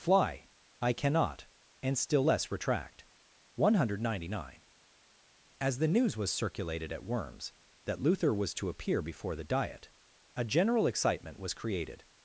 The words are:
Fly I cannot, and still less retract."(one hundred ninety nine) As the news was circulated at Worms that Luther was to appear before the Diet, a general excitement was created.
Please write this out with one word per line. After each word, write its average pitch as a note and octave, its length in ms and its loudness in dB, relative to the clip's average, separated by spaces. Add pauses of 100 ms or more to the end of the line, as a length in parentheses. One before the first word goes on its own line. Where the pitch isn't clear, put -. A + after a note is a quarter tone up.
Fly C#3+ 400 2 (340)
I B2 120 2
cannot, C#3 520 0 (380)
and C3+ 120 0
still C3+ 300 2
less C3 300 2
retract."(one - 1200 -2
hundred G#2+ 260 2
ninety G2+ 340 -2
nine) C#2 300 -10 (960)
As C3+ 180 0
the D#3 100 2
news F#3+ 280 4
was G#2 140 0
circulated D#2+ 640 -2
at C2 100 -6
Worms D2 500 -6 (320)
that F2 160 -4
Luther D3+ 320 2
was G2+ 220 0
to F#2+ 140 -2
appear G#2 340 -2
before E2 320 -6
the D#2 160 -8
Diet, B2+ 400 -4 (460)
a B2 80 -2
general F#3 420 2
excitement F2 540 0
was F#2+ 140 -6
created. E2+ 500 -4 (200)